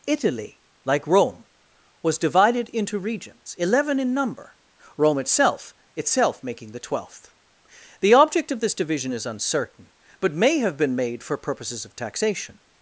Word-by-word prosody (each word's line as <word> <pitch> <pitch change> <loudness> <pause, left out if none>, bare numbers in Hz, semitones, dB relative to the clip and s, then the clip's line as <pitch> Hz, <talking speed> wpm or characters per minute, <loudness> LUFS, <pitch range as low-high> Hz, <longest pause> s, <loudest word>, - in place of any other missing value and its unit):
Italy, 300 0 -2 0.2
like - - 0
Rome, - - +3 0.6
was 160 -1 0
divided 210 +9 +3
into 210 -2 -3
regions, 210 0 -8
eleven 270 +11 +2
in 255 -1 -1
number, 275 -3 -4 0.4
Rome 150 -1 +3
itself 135 - +2 0.2
itself - - +1
making 115 -2 -10
the 120 +2 -12
twelfth. - - -8 0.7
The 205 +5 +7
object 305 +3 +6
of 255 - -5
this 220 -3 0
division 155 -8 -2
is 115 -3 -5
uncertain; 105 -2 -3 0.3
but 190 -5 0
may 265 - +3
have 195 - -1
been 145 -4 +1
made 120 -2 -4
for - - -3
purposes - - -6
of - - -22
taxation. 215 -4 -4
195 Hz, 150 wpm, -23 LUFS, 150-245 Hz, 0.7 s, The